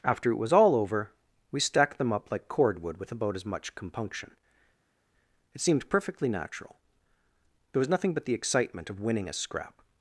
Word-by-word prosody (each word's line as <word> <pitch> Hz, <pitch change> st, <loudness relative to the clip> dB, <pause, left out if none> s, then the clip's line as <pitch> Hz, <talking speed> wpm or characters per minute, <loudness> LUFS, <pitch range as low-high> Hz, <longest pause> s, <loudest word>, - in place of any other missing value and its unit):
After 125 Hz, -1 st, +2 dB
it -, -, -1 dB
was 110 Hz, -, -1 dB
all 210 Hz, +1 st, +9 dB
over, 105 Hz, -1 st, -1 dB, 0.4 s
we 140 Hz, -, -3 dB
stacked 145 Hz, +1 st, +4 dB
them 125 Hz, -4 st, 0 dB
up 105 Hz, -1 st, -4 dB
like -, -, -5 dB
cordwood 85 Hz, -2 st, +1 dB
with 95 Hz, +4 st, -11 dB
about 110 Hz, -4 st, -3 dB
as 95 Hz, -, -9 dB
much 95 Hz, -5 st, -7 dB
compunction. -, -, -9 dB, 1.2 s
It -, -, -14 dB
seemed 160 Hz, -7 st, +2 dB
perfectly 195 Hz, -7 st, 0 dB
natural. 105 Hz, -7 st, -7 dB, 0.9 s
There 135 Hz, -, +1 dB
was 130 Hz, -, +1 dB
nothing 185 Hz, 0 st, +2 dB
but 150 Hz, -, -4 dB
the 125 Hz, -, 0 dB
excitement 110 Hz, -, -1 dB
of 100 Hz, -1 st, -10 dB
winning 110 Hz, -3 st, -2 dB
a -, -, -9 dB
scrap. -, -, -6 dB
115 Hz, 180 wpm, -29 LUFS, 105-145 Hz, 1.2 s, all